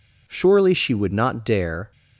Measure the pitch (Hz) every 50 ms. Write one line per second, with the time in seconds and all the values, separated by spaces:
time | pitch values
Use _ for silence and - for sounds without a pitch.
0 | _ _ _ _ _ _ - - - 185 202 202 196 185 180 - - - 123 101
1 | 101 92 98 104 117 131 - 117 110 - 110 98 90 85 80 85 101 - _ _
2 | _ _ _